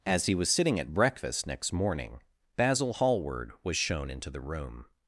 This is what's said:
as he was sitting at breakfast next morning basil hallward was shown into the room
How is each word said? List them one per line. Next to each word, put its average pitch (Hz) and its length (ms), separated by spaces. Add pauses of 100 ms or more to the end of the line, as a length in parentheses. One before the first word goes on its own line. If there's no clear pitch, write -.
as 92 200
he 101 80
was 90 160
sitting 165 300
at 76 160
breakfast - 500
next - 260
morning 80 500 (340)
basil 127 360
hallward 76 640 (140)
was 85 120
shown 69 320
into 67 220
the 69 80
room 67 500 (180)